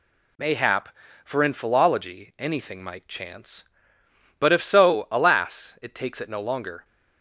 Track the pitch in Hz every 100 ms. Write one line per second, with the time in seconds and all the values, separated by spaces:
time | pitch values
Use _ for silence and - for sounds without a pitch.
0 | _ _ _ _ 147 131 123 98 - _
1 | - - - 139 147 127 117 123 170 120
2 | 92 92 101 _ 147 151 - 95 92 90
3 | - - 90 87 - - _ _ _ _
4 | _ _ _ _ 147 165 - 202 180 110
5 | - 117 170 120 87 - - _ 117 -
6 | 127 - 110 104 107 131 101 85 _ _
7 | _ _